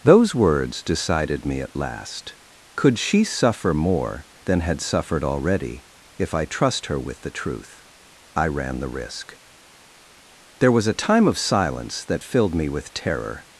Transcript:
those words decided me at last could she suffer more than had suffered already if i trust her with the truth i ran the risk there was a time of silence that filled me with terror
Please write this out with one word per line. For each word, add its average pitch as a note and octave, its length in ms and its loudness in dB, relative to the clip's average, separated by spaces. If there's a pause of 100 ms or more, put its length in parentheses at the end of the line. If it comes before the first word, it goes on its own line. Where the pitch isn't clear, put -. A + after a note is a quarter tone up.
those G#3 300 8
words D2+ 480 2
decided D2+ 640 -2
me C2+ 160 -2
at B1+ 140 -10
last B1 600 -8 (400)
could B2+ 220 4
she G3+ 260 2
suffer A2 500 0
more D2+ 520 0 (200)
than F2+ 160 2
had E2 180 -2
suffered D#2+ 440 -2
already C#2 640 -2 (320)
if F2+ 160 -4
i D#2+ 120 -2
trust - 400 -2
her D2 120 -4
with B1+ 240 -8
the - 80 -8
truth - 540 -10 (520)
i D#2+ 120 0
ran C2 320 -4
the C2+ 80 -6
risk - 500 -12 (1200)
there B2+ 100 8
was A#2 160 4
a G#2+ 80 0
time A3 320 4
of A2 120 2
silence C2+ 680 -2
that - 200 -2
filled G#2 320 2
me D#2+ 140 0
with C#2 240 -6
terror A#1+ 540 -6 (140)